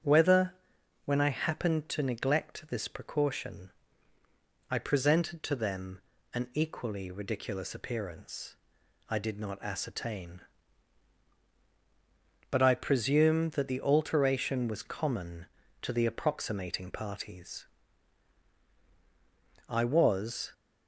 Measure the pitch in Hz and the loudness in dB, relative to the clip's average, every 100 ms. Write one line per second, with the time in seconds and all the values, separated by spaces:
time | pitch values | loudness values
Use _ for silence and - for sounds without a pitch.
0 | 147 151 165 185 180 - _ _ _ _ | 6 6 8 6 4 -4 _ _ _ _
1 | - 143 143 127 - 156 175 160 156 - | 0 2 2 0 -4 0 0 0 -2 -2
2 | 135 120 131 151 - - 151 120 - - | -2 0 2 2 0 -16 -6 -6 -6 -10
3 | - - 147 - 104 90 92 _ _ _ | -4 0 0 0 -8 -10 -14 _ _ _
4 | _ _ _ _ _ _ _ 127 - 139 | _ _ _ _ _ _ _ -4 0 2
5 | 135 165 165 165 - 131 107 95 95 92 | 4 4 2 -6 -4 -2 0 -2 -8 -12
6 | _ _ _ 123 123 151 160 - 113 101 | _ _ _ -6 -2 -2 -2 -4 -6 -4
7 | 92 92 98 110 - 95 - - - 117 | -6 -8 -4 -4 -4 -6 -6 -10 -6 -4
8 | 95 82 - - - _ _ _ _ _ | -4 -8 -14 -14 -14 _ _ _ _ _
9 | _ 110 110 104 104 98 104 95 - - | _ -2 -2 -4 -6 -6 -6 -6 -8 -6
10 | 120 104 87 87 - _ _ _ _ _ | -6 -6 -8 -14 -18 _ _ _ _ _
11 | _ _ _ _ _ _ _ _ _ _ | _ _ _ _ _ _ _ _ _ _
12 | _ _ _ _ _ 131 131 127 - 135 | _ _ _ _ _ 4 4 4 2 0
13 | 113 147 156 160 165 151 139 127 139 147 | 4 4 6 4 0 -2 -2 -2 4 2
14 | 151 156 135 135 - 131 120 107 - - | 4 2 2 0 -2 0 0 -4 -8 -2
15 | 151 117 87 85 85 _ _ _ - 120 | 0 0 -4 -10 -12 _ _ _ -4 0
16 | 117 - 156 - - 101 90 - 90 - | 0 2 -2 -2 -4 -4 -4 -6 -8 -6
17 | 107 98 - 92 87 - - _ _ _ | -6 -6 -10 -14 -14 -16 -16 _ _ _
18 | _ _ _ _ _ _ _ _ _ _ | _ _ _ _ _ _ _ _ _ _
19 | _ _ _ _ _ - - 117 120 151 | _ _ _ _ _ -20 -2 0 4 6
20 | 139 95 110 - - - _ _ | 6 4 -2 -8 -10 -14 _ _